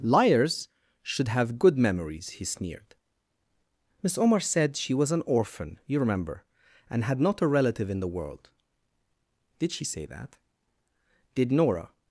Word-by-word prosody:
"Liars - - +4 0.4
should 140 - -2
have 120 0 -1
good 180 -3 +7
memories," 90 -8 -2
he - - -7
sneered. - - -7 1.1
"Miss 190 -2 -1
Omar 230 -2 +5
said 150 -5 +1
she 135 -3 -1
was 145 +2 +2
an 170 -1 +1
orphan, 115 -4 -2
you 145 +2 -1
remember, 100 - -2 0.5
and 115 0 -2
had 130 +3 -2
not 195 +8 +2
a 170 - +3
relative 120 -8 +1
in 95 - -4
the 95 - -4
world." 90 0 -9 1.1
"Did 165 +2 -1
she 175 -3 -6
say 75 - -5
that? - - -16 1.0
Did 130 -1 +1
Nora 140 - +2
130 Hz, 150 wpm, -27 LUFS, 105-155 Hz, 1.1 s, good